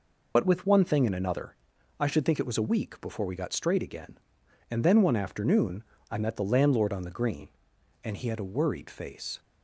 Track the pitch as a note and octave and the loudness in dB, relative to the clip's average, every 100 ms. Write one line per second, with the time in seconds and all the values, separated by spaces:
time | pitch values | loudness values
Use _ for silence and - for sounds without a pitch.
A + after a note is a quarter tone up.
0 | _ _ _ - F#3 F3 G3 G3+ F3+ D3 | _ _ _ 0 2 0 4 4 4 4
1 | A#2+ F#2 F#2 F2 - _ _ _ _ _ | 2 0 -2 -4 -6 _ _ _ _ _
2 | C#3+ D#3 C3+ D3+ B2+ A2+ A2 A3 - - | 0 2 2 0 -2 -2 0 -2 -2 -8
3 | - - F#2+ F2+ F2+ - E3 F#3+ D2+ D#2+ | -10 -6 -6 -4 -6 -4 -2 -2 -2 -10
4 | D2+ - _ _ _ _ _ A2+ C#3+ G#3+ | -12 -20 _ _ _ _ _ 2 4 6
5 | F#3 A2 F#2+ - G#2+ G#3+ G#2 F#2 - _ | 6 2 0 -2 2 2 0 -4 -12 _
6 | _ G#2+ G#2+ - G2+ B2+ C#3+ B2 G#2 G2 | _ -4 -2 -2 0 2 4 2 0 -2
7 | F2 E2+ A#2+ D2 - _ _ _ _ _ | -6 -2 -4 -4 -14 _ _ _ _ _
8 | A#2 G2+ A#2 A2 F#2+ A2 D#3+ D#2+ - - | -8 -6 -4 -4 -6 -2 -2 -2 -10 -12
9 | D2 - - - _ _ | -12 -10 -14 -14 _ _